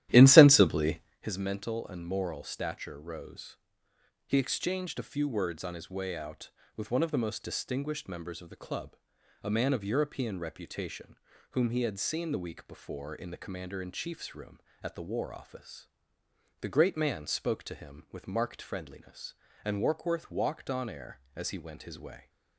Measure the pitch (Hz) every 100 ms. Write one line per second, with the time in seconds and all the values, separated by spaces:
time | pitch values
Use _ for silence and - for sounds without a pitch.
0 | - 120 135 165 143 - 90 78 78 82
1 | _ _ - 95 98 101 117 113 - 90
2 | 85 95 90 76 - - 87 82 - 73
3 | 80 80 73 - - - _ _ _ _
4 | _ _ _ 139 131 - 175 185 185 -
5 | - 147 147 110 90 80 92 85 - 95
6 | 95 85 76 78 - _ - - 107 127
7 | 160 143 113 - 87 - - 127 143 151
8 | - 87 85 85 85 92 - 120 - -
9 | _ _ _ _ 107 107 131 127 98 127
10 | 147 - 120 95 82 - 87 - 92 -
11 | - - _ - _ 131 120 123 117 98
12 | - 160 170 113 87 82 - - - 73
13 | 73 78 87 87 - 92 92 95 92 -
14 | 170 165 - 76 67 78 _ _ 87 -
15 | 85 117 76 - - - - - - _
16 | _ _ _ _ _ _ 107 135 185 156
17 | 156 87 76 - 123 110 - 82 73 71
18 | - 90 - 101 117 - - 95 78 -
19 | - - - - _ - 107 104 120 160
20 | 170 165 - 131 120 160 - 127 120 76
21 | 58 - - - - 92 78 78 - 76
22 | 71 - - _ _